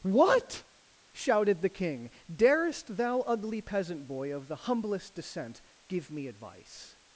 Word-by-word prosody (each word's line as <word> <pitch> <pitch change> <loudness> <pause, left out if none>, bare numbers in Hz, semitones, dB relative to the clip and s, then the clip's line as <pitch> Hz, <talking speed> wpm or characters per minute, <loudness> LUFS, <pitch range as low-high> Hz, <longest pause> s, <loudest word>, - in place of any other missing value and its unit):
"What!" 330 - +5 0.5
shouted 205 -5 +3
the 195 - +2
king, 155 -11 -5 0.2
"darest 280 - +4
thou 240 +1 +1
ugly 225 -2 -2
peasant 175 -8 -4
boy 135 +1 -6
of 140 -1 -9
the 155 - -6
humblest 215 -6 -2
descent 120 -8 -10 0.3
give 180 -6 -5
me 150 -3 -8
advice?" 110 -3 -16
195 Hz, 135 wpm, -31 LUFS, 145-235 Hz, 0.5 s, What